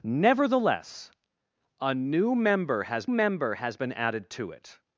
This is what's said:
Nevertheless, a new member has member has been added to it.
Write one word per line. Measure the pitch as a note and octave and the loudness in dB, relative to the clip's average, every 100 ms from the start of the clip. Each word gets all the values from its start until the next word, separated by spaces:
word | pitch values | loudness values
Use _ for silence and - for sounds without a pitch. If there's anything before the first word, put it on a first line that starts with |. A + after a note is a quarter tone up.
Nevertheless, | A2+ C3 G#3 C4 C#4+ C4 G#3+ F#2 - - - _ _ _ _ _ _ _ | -2 4 4 4 2 2 2 0 -6 -18 -20 _ _ _ _ _ _ _
a | C3+ | -2
new | C3 C3 D#3 A3 | -2 0 0 2
member | B3 G#3+ G3 D#3+ A2+ | 2 2 2 2 0
has | F#2+ A2+ E3 | 0 -4 -2
member | A#3+ G#3 F#3 B2+ | 0 2 0 -2
has | G2+ A#2+ | -2 -6
been | G#2+ B2+ | -4 -6
added | B2+ A#2 A2 G2 | -2 -2 -2 -8
to | - G2 | -8 -8
it. | D2+ - - _ | -10 -20 -20 _